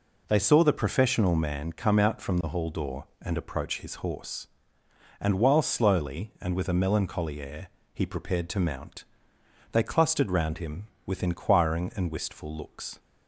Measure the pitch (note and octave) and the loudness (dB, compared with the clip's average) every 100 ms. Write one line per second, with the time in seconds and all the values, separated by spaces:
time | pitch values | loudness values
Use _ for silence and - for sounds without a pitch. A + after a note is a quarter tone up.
0 | _ _ _ G#2+ - D3+ D#3 - G2+ - | _ _ _ 0 6 6 6 2 0 2
1 | C3 - F#2+ E2 D2+ C#2+ D#2+ - G#2+ G#2 | 2 4 2 2 0 -2 -6 -2 2 4
2 | G#2 - - F2+ E2+ F2 E2 D#2+ C#2+ C2+ | 2 0 -2 -2 0 -2 -4 -4 -4 -6
3 | - _ F#2 E2 - - D2+ - D#2+ - | -12 _ -4 -4 -4 -6 -4 -8 -10 -8
4 | F2+ D#2+ - - - _ _ _ _ _ | -6 -6 -10 -14 -16 _ _ _ _ _
5 | - - G#2 F#2+ A#2+ D3+ - - A2 F#2 | -20 -4 0 4 4 4 2 2 4 4
6 | C#2+ C#2+ A2 _ F#2 F2+ F#2 F2 F#2+ G#2 | 0 -6 -10 _ -4 -2 0 2 2 2
7 | F#2+ - E2 D2 C#2+ D2+ F#2 _ _ - | 0 -2 -4 -4 -8 -10 -14 _ _ -4
8 | F#2 F2 - F2+ E2+ G2+ E2+ C2 - - | -4 -4 -2 -2 0 0 0 -2 -10 -16
9 | - _ _ _ _ _ - A#2 A2 - | -20 _ _ _ _ _ -2 0 2 2
10 | D#3+ - A2+ F2+ D#2+ D#2+ E2 D#2 G#2+ _ | 2 0 0 2 0 -2 -6 -8 -12 _
11 | - F#2+ F2+ F2 - F#2+ D#2+ E2 F2+ - | -8 -2 -2 -2 2 4 4 0 -4 -2
12 | F2 D#2 - - D#2 D#2 D2+ - - - | -4 -4 -8 -10 -10 -8 -10 -12 -16 -16
13 | _ _ | _ _